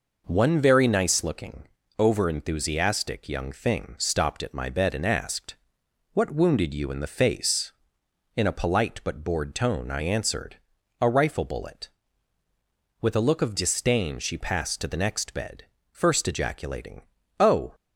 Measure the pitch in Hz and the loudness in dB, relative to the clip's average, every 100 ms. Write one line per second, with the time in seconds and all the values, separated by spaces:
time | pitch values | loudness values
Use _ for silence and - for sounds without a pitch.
0 | _ _ - 85 131 165 135 131 127 101 | _ _ -2 2 4 4 6 6 6 4
1 | 90 - 80 - - - - _ _ - | 2 0 -2 -6 -12 -14 -20 _ _ 2
2 | 110 104 87 78 - 78 71 78 95 104 | 4 4 2 0 -2 -2 -2 0 0 0
3 | - - - 69 65 - 123 101 - 62 | -4 -8 -6 -6 -6 -4 -2 -2 -6 -6
4 | - - 78 - - 67 64 65 95 69 | -2 0 0 -2 -10 -6 -4 0 0 0
5 | 90 90 - - - - _ _ _ _ | -2 -2 -2 -10 -10 -20 _ _ _ _
6 | _ - 233 151 175 131 82 71 69 67 | _ -2 0 2 4 4 0 -2 -4 -4
7 | 73 - 127 - - - - _ _ _ | -6 0 0 2 -2 -2 -4 _ _ _
8 | _ _ _ - 101 - 87 95 117 - | _ _ _ 0 0 0 0 0 0 -4
9 | - 76 80 82 73 - 123 82 62 69 | -8 -6 -2 -2 -2 -2 -2 0 -4 -4
10 | 78 110 - - - - _ _ _ _ | -2 0 -2 -6 -10 -18 _ _ _ _
11 | 120 127 151 - 76 62 - - - _ | 2 4 2 -2 -4 -6 -8 -14 -20 _
12 | _ _ _ _ _ _ _ _ _ _ | _ _ _ _ _ _ _ _ _ _
13 | 117 110 120 156 131 101 90 - - 120 | 0 2 2 2 0 -2 -2 0 2 2
14 | 82 64 - - - 90 - - - 80 | 0 -4 -6 -6 -2 -2 -2 -6 -4 -2
15 | 104 - - - - - - _ _ - | -2 -2 -6 -8 -10 -14 -20 _ _ 0
16 | 175 - - 76 67 - 71 64 - 50 | 2 2 -2 -2 -4 -4 -8 -8 -10 -18
17 | _ _ _ _ 214 110 - - _ | _ _ _ _ 4 4 -2 -14 _